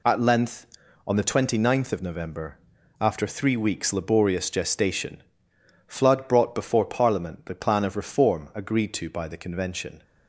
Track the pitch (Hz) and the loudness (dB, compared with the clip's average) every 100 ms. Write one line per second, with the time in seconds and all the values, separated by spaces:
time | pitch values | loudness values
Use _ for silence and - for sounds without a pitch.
0 | 117 107 120 120 120 - - - _ _ | 4 4 4 4 2 -4 -20 -20 _ _
1 | - 104 101 139 131 110 117 131 127 87 | -2 0 2 2 2 2 2 2 -2 -4
2 | 90 82 82 80 78 - _ _ _ _ | -6 -6 -8 -8 -10 -12 _ _ _ _
3 | 107 - 104 - 139 123 107 92 - 98 | -2 0 -6 -2 -2 0 0 -2 -2 -4
4 | 90 110 101 92 - 95 85 - 101 - | 2 4 4 0 -2 -4 -4 0 0 -2
5 | - - _ _ _ _ _ _ _ - | -8 -12 _ _ _ _ _ _ _ 2
6 | 131 131 - 123 - - - 117 104 - | 4 4 4 4 4 -2 0 0 0 2
7 | 120 98 85 - - 92 - 104 101 101 | 2 2 -4 -12 -14 -4 0 0 0 -4
8 | - - 127 85 73 107 95 110 104 - | -6 2 2 2 -6 -12 -2 -2 -2 -6
9 | 82 87 80 82 90 87 95 87 73 73 | -8 -6 -8 -10 -8 -6 -6 -6 -12 -16
10 | _ _ | _ _